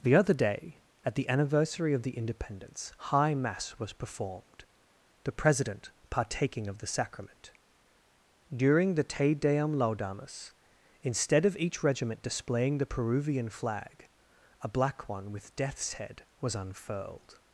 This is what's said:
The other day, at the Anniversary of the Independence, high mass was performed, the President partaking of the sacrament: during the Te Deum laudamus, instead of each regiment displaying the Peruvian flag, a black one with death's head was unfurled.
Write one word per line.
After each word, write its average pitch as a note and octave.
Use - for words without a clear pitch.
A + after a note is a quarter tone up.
The B2+
other F3+
day, C3
at A#2
the C3+
Anniversary D3
of B2+
the B2+
Independence, A2+
high D3
mass B2+
was A2
performed, -
the C#3
President C3
partaking A#2
of G2+
the G#2
sacrament: -
during D3+
the D#3
Te C#3+
Deum D3
laudamus, A2
instead C#3+
of G3
each E3+
regiment B2+
displaying B2+
the C#3
Peruvian B2+
flag, -
a A2
black C3
one G2+
with -
death's -
head -
was A#2+
unfurled. F#2+